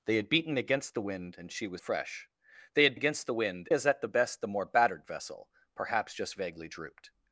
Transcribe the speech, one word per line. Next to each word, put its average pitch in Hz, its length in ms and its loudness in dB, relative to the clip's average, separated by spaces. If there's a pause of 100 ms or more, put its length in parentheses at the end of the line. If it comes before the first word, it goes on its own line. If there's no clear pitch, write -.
They 110 120 4
had 104 120 0
beaten 160 280 2
against 135 360 0
the 120 80 -2
wind, 92 360 -6
and 85 140 -12
she - 160 -6
was 90 140 -8
fresh; - 520 -6 (460)
they 147 100 8
had 131 120 4
against 143 320 -2
the 131 80 -2
wind, 98 380 -2
as 139 160 4
at 139 140 4
the 113 80 -4
best 120 320 0
the - 60 -2
more 101 180 -2
battered 92 420 4
vessel, - 420 -10 (260)
perhaps 113 380 -2
just - 220 -6
vaguely 82 340 -6
drooped. - 420 -14 (200)